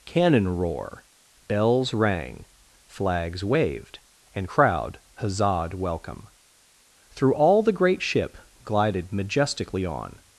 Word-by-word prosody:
Cannon 160 - +4
roar, 90 -1 -5 0.4
bells 120 +5 +2
rang, 95 - -1 0.4
flags 90 -1 -4
waved, 100 - -1 0.3
and 95 -2 -6
crowd - - +2 0.2
huzzaed 95 -4 -1
welcome. 85 -3 -7 0.8
Through 130 0 +2
all 185 +9 +6
the 225 0 +3
great 185 -1 +2
ship - - -1 0.3
glided 105 -4 -1
majestically 100 -1 -2
on. 80 -8 -8
100 Hz, 105 wpm, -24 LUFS, 90-130 Hz, 0.8 s, all